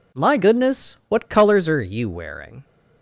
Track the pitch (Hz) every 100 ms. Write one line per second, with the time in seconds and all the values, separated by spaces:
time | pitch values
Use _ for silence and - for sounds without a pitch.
0 | _ 127 190 285 185 233 254 262 - -
1 | _ 226 - 214 208 202 160 156 95 107
2 | 113 87 78 71 73 135 _ _ _ _